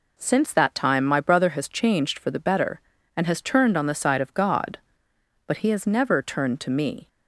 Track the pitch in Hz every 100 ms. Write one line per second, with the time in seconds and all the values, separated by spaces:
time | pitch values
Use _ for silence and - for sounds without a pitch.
0 | _ _ - 254 311 - 143 - 131 135
1 | 135 143 143 175 180 147 - - 233 185
2 | 135 - - - - 190 - - _ _
3 | _ - 170 165 - 262 254 165 147 147
4 | 151 135 135 - 196 147 - - _ _
5 | _ _ _ _ - 151 214 208 - 214
6 | 269 160 - - 156 120 - 135 143 -
7 | - _